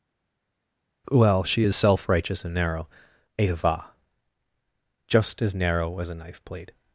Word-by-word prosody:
Well, 105 -8 +5
she 105 +8 +1
is 100 -2 +2
self 100 -1 +3
righteous; 95 +2 -1
and 85 - -8
narrow, 80 -2 -3 0.5
Eva; 90 -6 0 1.2
just 110 -3 +2
as 105 -4 -1
narrow 85 -1 -2
as 85 0 -6
a - - -8
knife 80 +1 -16
blade. - - -14
90 Hz, 130 wpm, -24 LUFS, 85-100 Hz, 1.2 s, Well